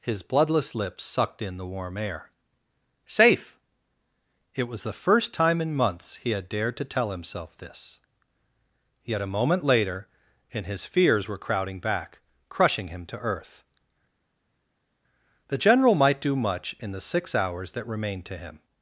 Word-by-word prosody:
His 110 -6 -4
bloodless 155 - +2
lips 100 -6 -4
sucked - - -1
in 95 -3 -7
the 90 0 -9
warm 95 -1 -8
air. 105 -6 -6 0.7
Safe! - - +5 1.0
It 130 - 0
was 120 -4 -7
the 110 0 -7
first 210 +4 +4
time 165 0 +3
in 160 -2 -3
months 115 -10 -1
he 120 - -4
had 95 -4 -4
dared 110 +3 -2
to 145 - -4
tell 125 -5 -2
himself 85 -3 -7
this; - - -12 1.1
yet 110 -4 -3
a 100 0 -5
moment 160 - +2
later 105 -8 +2 0.4
and - - -6
his 100 -3 -5
fears 115 - +4
were 105 - -6
crowding 95 0 -3
back - - -4 0.3
crushing 95 - +2
him 90 +1 -12
to - - -10
earth. - - -6 1.9
The 140 - -1
general 235 - +7
might 140 -3 +4
do 140 -1 0
much 100 -8 -2
in 110 -5 -8
the 95 -1 -8
six 175 0 -1
hours 90 0 -2
that 120 -2 -6
remained 105 -5 -6
to - - -9
him. - - -14
110 Hz, 160 wpm, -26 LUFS, 95-140 Hz, 1.9 s, general